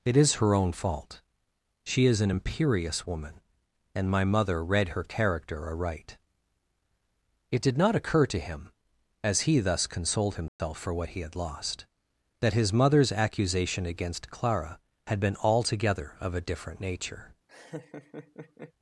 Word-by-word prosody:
It 125 +2 +2
is 145 -1 +8
her 105 -4 +4
own 95 -3 +2
fault. - - -6 0.6
She 130 0 +4
is 115 -4 +4
an 100 -2 +3
imperious 95 - -1
woman, 80 -4 -9 0.6
and 95 -1 -1
my 95 0 +2
mother 95 -5 +1
read 100 +1 +2
her 90 - -4
character 85 -4 -2
aright." 80 0 -7 1.3
It 125 - 0
did 135 -2 +2
not 205 +8 +4
occur 150 -5 +3
to 105 - -2
him, 80 -4 -10 0.5
as 100 -4 +3
he 155 -2 +4
thus 90 -7 +1
consoled 100 +4 -1
himself 80 -5 -7
for 90 - -6
what 85 -1 -5
he 90 - -8
had 80 -1 -10
lost, 85 -4 -6 0.5
that 115 -3 +3
his 110 -2 +2
mother's 140 -1 +6
accusation 95 -3 0
against 85 0 -6
Clara - - -3 0.3
had 110 -2 -1
been 100 -1 0
altogether 110 -3 +1
of 95 -2 -5
a 90 - -3
different 80 -1 -8
nature. 95 -3 -7
95 Hz, 145 wpm, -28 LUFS, 85-110 Hz, 1.3 s, is